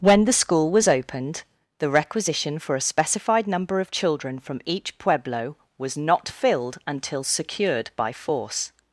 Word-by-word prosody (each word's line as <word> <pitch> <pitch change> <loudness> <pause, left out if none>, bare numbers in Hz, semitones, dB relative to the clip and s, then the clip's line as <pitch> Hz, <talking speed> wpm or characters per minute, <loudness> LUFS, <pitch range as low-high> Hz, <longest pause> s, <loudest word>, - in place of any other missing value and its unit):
When 200 +2 +8
the 255 - +4
school 160 -8 +4
was 220 +2 +5
opened 130 +3 0 0.3
the 155 - -1
requisition 150 0 +1
for 155 -3 -3
a 130 - -3
specified 215 - +2
number 190 0 -1
of 190 - -4
children 135 -4 -1
from 130 0 -9
each 180 +3 -4
pueblo 125 +3 -1 0.2
was 135 0 -5
not 155 +4 +1
filled 125 - -1
until 140 -1 -5
secured 160 - -1
by - - -2
force. - - -4
155 Hz, 155 wpm, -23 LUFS, 135-190 Hz, 0.3 s, When